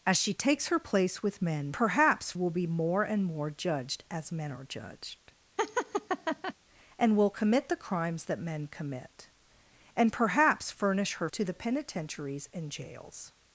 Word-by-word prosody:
As 190 -1 +6
she 205 - +3
takes 285 +7 +2
her 335 -2 +3
place 190 - +1
with 205 -2 -2
men 150 -4 -2
perhaps 290 - +4
will 180 0 -1
be 175 +1 -1
more 165 +4 +1
and 210 -2 0
more 155 -4 -3
judged 145 -3 -3
as 165 0 -5
men 155 -3 -5
are 135 +1 -12
judged, - - -11 1.8
and 230 -3 +5
will 205 -1 +5
commit 230 +7 +2
the 350 - +1
crimes 170 - -3
that - - -3
men 155 -3 -6
commit, 140 -4 -10 0.7
and 230 -1 +5
perhaps 285 +7 +4
furnish 200 -1 +1
her 165 -2 -3
to 215 - 0
the 185 -3 -3
penitentiaries 155 - -5
and 160 -5 -8
jails. - - -11
180 Hz, 155 wpm, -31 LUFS, 155-215 Hz, 1.8 s, As